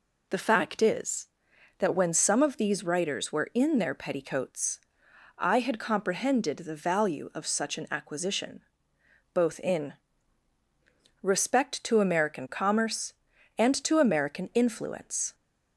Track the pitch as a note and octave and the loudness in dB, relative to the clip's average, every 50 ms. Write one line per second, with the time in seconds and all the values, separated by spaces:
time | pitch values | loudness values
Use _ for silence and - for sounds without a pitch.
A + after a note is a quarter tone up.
0 | _ _ _ _ _ _ - F3+ - - A3 F3+ G#3 - - - A3 G#3+ - - | _ _ _ _ _ _ -6 -4 2 2 4 4 2 -2 0 2 2 2 2 0
1 | - - - - - _ _ _ _ _ _ _ - _ _ _ G3 F3+ E3 F3+ | -4 -8 -8 -10 -12 _ _ _ _ _ _ _ -20 _ _ _ -2 0 2 2
2 | F#3 E3+ E3 - - - G3+ B3 D4 D4 - - A3 G3+ G3+ F3 - E3+ F3 F3+ | 2 2 2 2 2 4 4 4 4 2 2 0 0 0 0 0 0 0 0 0
3 | F3 D3+ C3+ G#2 - - - D3+ D3 - _ A#3 C4+ D#4 E4 A#3 F3 C#3+ C3+ - | 0 0 -2 -4 -6 -4 -2 -2 -2 0 _ 0 2 2 2 2 0 0 -4 -6
4 | - D#3 C#3 C#3 - - D#3 C3+ B2 - _ - - - - - _ _ _ _ | -8 -8 -8 -8 -6 -4 -4 -4 -4 -4 _ -6 -6 -6 -6 -8 _ _ _ _
5 | _ _ - - - - _ - - F3 G3+ B3+ A3+ B3+ B3 G#3+ - - A3 G3 | _ _ -20 -20 -20 -20 _ -2 0 2 2 2 0 -2 -4 -4 -2 -2 -2 0
6 | G3+ F#3 F3+ F3+ G3+ C#4 C#4 A#3+ - D#3 C3+ - E3+ D3+ D#3 D3 - F3 F3+ G3+ | 0 -2 -4 -2 0 2 2 2 0 0 -4 -6 -8 -10 -12 -4 -2 0 2 2
7 | A3 G3 D3+ C3 C3 - _ D#3+ D3 - - - D3 - - E3 - - - D3 | 2 0 0 -4 -8 -10 _ -8 -6 -4 -4 -4 -4 -4 -6 -8 -6 -6 -8 -8
8 | - - D3+ C#3+ E3+ F#3+ G3+ - - - - - _ _ _ _ _ _ _ _ | -6 -10 -10 -4 -4 -4 -4 -4 -6 -8 -12 -20 _ _ _ _ _ _ _ _
9 | _ _ _ _ _ _ _ F3+ E3+ D#3 - - - F3+ F#3 D#3+ D3 C#3 - _ | _ _ _ _ _ _ _ 2 2 2 0 -2 -2 0 0 0 -2 -6 -10 _
10 | _ _ _ _ _ _ _ _ _ _ _ _ _ _ _ _ _ _ _ _ | _ _ _ _ _ _ _ _ _ _ _ _ _ _ _ _ _ _ _ _
11 | _ _ _ _ - F#3+ G3 F#3 - - - B3 C#4 C#4 - - - - A#3 G#3+ | _ _ _ _ 0 0 0 0 0 2 2 2 2 0 -6 -10 -2 2 4 4
12 | G3+ F#3 F3 E3 D3+ D3 - - C3 - - - G3 G3+ G#3 A3 A3+ A3 A3 - | 4 4 4 2 2 0 -2 -8 -10 -10 -6 -2 0 2 2 2 0 -2 -4 -6
13 | - - _ _ _ _ _ _ _ _ _ - A3 B3+ C#4 - - - D#4+ D#4+ | -8 -10 _ _ _ _ _ _ _ _ _ 2 2 4 2 0 0 2 4 4
14 | D4 A3 E3 D3+ C#3 D3 - - F#3 - _ A#3 A#3+ A#3+ A3+ - - - - - | 6 4 4 2 0 -2 -4 -8 -10 -2 _ 2 2 2 0 -4 -8 -8 -8 -10
15 | - _ - - - - _ _ _ _ _ _ _ _ _ | -12 _ -6 -6 -6 -6 _ _ _ _ _ _ _ _ _